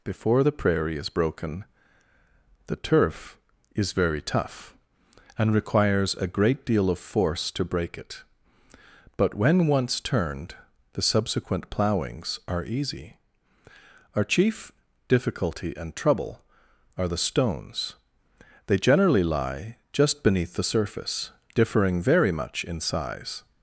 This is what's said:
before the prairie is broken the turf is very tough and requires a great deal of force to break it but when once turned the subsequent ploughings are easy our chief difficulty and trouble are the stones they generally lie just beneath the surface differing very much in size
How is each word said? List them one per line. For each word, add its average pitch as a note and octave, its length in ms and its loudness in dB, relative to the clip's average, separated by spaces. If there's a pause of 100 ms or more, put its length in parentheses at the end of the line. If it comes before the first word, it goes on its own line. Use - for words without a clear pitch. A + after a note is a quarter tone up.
before A2+ 400 2
the C#3+ 120 2
prairie E2 420 0
is C#2 140 -6
broken E2 560 -2 (1000)
the D#3 100 -6
turf - 600 0 (380)
is G#2 160 0
very D#2+ 300 0
tough - 540 -6 (640)
and A2 160 2
requires G2+ 640 2
a F#2+ 120 -4
great G#2 380 2
deal G#2 240 2
of F2 100 0
force F2+ 520 -2
to - 140 -2
break E2+ 320 -4
it - 260 -16 (920)
but G2 180 2
when D#3+ 320 4
once C3 320 0
turned D2 560 -4 (380)
the - 80 -6
subsequent - 680 -2
ploughings E2+ 760 -2
are F2 180 -4
easy A#2+ 520 -8 (1000)
our G#2 80 2
chief - 480 2 (380)
difficulty F#2 680 0
and E2 200 -10
trouble F2+ 480 0 (540)
are F#2 120 -2
the E2+ 160 -2
stones D#2 680 -2 (720)
they G2 100 4
generally C#3 480 4
lie D2 540 -4 (120)
just - 320 0
beneath F#2+ 300 2
the - 160 -4
surface - 640 -4 (240)
differing G2 460 2
very B2+ 300 2
much D2 320 -6
in E2+ 160 -8
size C2 640 -8 (200)